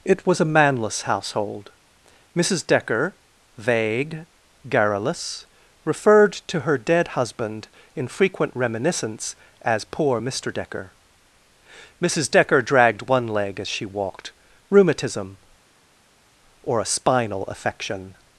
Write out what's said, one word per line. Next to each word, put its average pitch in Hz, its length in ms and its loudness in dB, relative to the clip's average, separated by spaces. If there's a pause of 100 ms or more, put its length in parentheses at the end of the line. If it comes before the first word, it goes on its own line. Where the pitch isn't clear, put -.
It 190 220 0
was 180 160 2
a 175 40 4
manless 139 580 2
household. 104 680 -4 (640)
Missus 170 300 -2
Decker, 131 520 0 (420)
vague, 120 680 -2 (420)
garrulous, 110 800 0 (400)
referred 208 480 6 (140)
to 165 140 -4
her 147 160 0
dead 170 320 0
husband, 110 580 -6 (280)
in 127 120 -6
frequent 185 480 0
reminiscence, 117 800 -4 (280)
as 113 220 -2
poor 135 340 -2
Mister 120 320 -6
Decker. 95 420 -10 (1080)
Missus 170 300 -2
Decker 156 320 6
dragged 117 480 4
one 123 180 2
leg 101 320 -4
as 98 80 -8
she - 160 -8
walked 98 480 -8 (380)
rheumatism, 135 680 2 (1200)
or 117 180 0
a 95 40 -4
spinal 113 600 0
affection. 95 680 -8 (240)